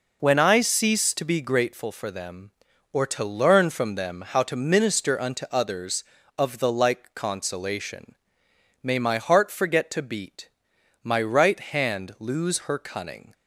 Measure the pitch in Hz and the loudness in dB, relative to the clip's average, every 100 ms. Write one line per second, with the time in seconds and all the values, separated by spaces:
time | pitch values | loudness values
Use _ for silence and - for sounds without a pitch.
0 | _ _ 143 143 165 226 226 - 220 220 | _ _ 4 6 6 4 4 0 2 2
1 | - - 156 170 123 127 120 - 113 - | 0 -2 -2 -2 2 0 0 -4 -10 -8
2 | 110 92 87 90 98 _ _ _ _ 143 | -10 -8 -12 -14 -20 _ _ _ _ -4
3 | 135 - 104 104 139 196 170 - 113 98 | -2 -4 -6 2 6 6 4 -2 -4 -4
4 | 92 87 92 131 127 131 139 190 220 - | -6 -8 -2 0 0 -2 2 2 2 0
5 | 151 131 127 127 - 127 107 95 92 - | -2 -2 -4 -6 -2 -2 -2 -6 -6 -8
6 | - _ _ - 139 120 127 117 123 123 | -8 _ _ -2 -2 0 0 4 2 2
7 | _ - 110 98 - 95 95 101 - - | _ -8 -6 -4 -6 -6 -6 -6 -8 -12
8 | 50 _ _ _ _ _ _ _ 127 127 | -18 _ _ _ _ _ _ _ -4 0
9 | 120 113 - 180 208 - 185 160 - - | 0 -2 4 4 4 -4 0 0 0 -8
10 | 131 110 92 - - _ _ _ _ _ | -6 -10 -10 -16 -20 _ _ _ _ _
11 | 117 117 110 127 180 202 - 147 127 101 | -2 0 2 4 4 2 -4 -2 -2 -4
12 | 95 - 113 147 175 175 - 143 - 104 | -8 -10 -6 -4 -2 -4 -4 -8 -6 -10
13 | 85 57 - _ | -10 -14 -18 _